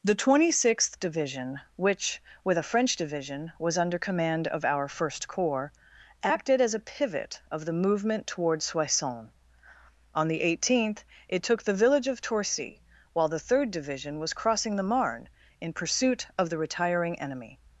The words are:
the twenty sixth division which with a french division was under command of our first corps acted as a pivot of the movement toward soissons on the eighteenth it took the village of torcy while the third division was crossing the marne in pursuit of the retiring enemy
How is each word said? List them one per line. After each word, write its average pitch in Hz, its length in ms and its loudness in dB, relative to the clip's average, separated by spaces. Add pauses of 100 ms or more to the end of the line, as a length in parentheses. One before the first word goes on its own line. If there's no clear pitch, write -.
the 202 120 2
twenty 285 340 6
sixth - 500 2
division 139 640 -4 (140)
which - 480 0 (200)
with 185 140 4
a 160 60 0
french 247 320 2
division 143 640 -6
was 165 180 0
under 175 220 0
command 165 480 0
of 156 180 -2
our 143 220 0
first - 400 -4
corps 147 440 -2 (520)
acted 262 360 2
as 233 140 4
a 214 60 -4
pivot - 600 -6 (120)
of 156 140 -6
the 165 80 -2
movement 208 520 0
toward 160 380 -2
soissons 135 640 -2 (880)
on 156 120 2
the 160 140 0
eighteenth 214 640 0 (240)
it 185 140 -2
took 226 180 2
the 196 180 0
village 254 280 6
of 254 120 -4
torcy - 640 -4 (320)
while 160 160 2
the 160 160 -4
third 262 240 2
division 147 480 -6
was 156 160 -4
crossing 220 420 0
the 190 140 0
marne 190 400 0 (320)
in 170 100 -4
pursuit 247 640 0
of 175 140 0
the 165 80 -2
retiring 170 640 0
enemy 127 400 -8 (220)